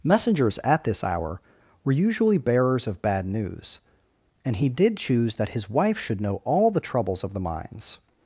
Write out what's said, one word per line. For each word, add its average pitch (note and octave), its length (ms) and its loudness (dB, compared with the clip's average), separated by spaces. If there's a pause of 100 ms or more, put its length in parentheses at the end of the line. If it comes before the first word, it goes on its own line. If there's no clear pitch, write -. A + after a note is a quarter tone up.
Messengers D3+ 600 2
at D3+ 200 2
this - 200 -2
hour E2+ 380 -4 (420)
were C#3 80 2
usually G#3+ 460 2
bearers B2+ 500 2
of G2 140 -6
bad G2 240 0
news, F#2+ 540 -6 (640)
and B2 120 -2
he C3+ 140 0
did F#3+ 280 2
choose A#2 380 0
that G#2+ 140 -2
his G2+ 200 -6
wife F3+ 300 0
should G#2 220 -4
know G2+ 220 -2
all F#3+ 280 2
the F#3 80 0
troubles G2+ 440 -2
of G2 100 -8
the G2 60 -4
mines. E2+ 600 -8 (260)